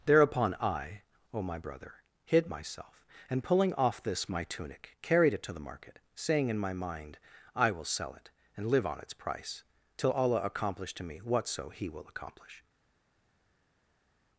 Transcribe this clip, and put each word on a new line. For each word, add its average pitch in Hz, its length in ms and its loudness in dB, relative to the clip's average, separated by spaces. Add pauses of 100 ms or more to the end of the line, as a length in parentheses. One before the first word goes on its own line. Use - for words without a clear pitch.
Thereupon 143 500 6
I, 85 460 -2 (320)
O 107 100 -2
my 85 160 -4
brother, 78 380 -10 (280)
hid 165 240 4
myself - 580 -12 (240)
and 127 140 0
pulling 185 300 4
off 123 280 2
this - 280 -4
my 85 160 -2
tunic, - 560 -10
carried 160 320 4
it 92 100 -6
to 95 100 -10
the 80 60 -10
market, 71 400 -14 (160)
saying 147 340 0
in 110 80 0
my 95 160 -2
mind, 82 440 -8 (380)
'I 113 160 4
will 80 140 -8
sell - 280 -4
it - 160 -20 (260)
and 107 120 -4
live 120 180 4
on 73 140 -2
its - 140 -14
price, - 500 -8 (340)
till 135 140 2
Allah 123 300 2
accomplish 98 540 -4
to 92 80 -8
me 78 140 -8
whatso 110 520 -2
he 92 200 -6
will 78 180 -12
accomplish. - 560 -14 (1800)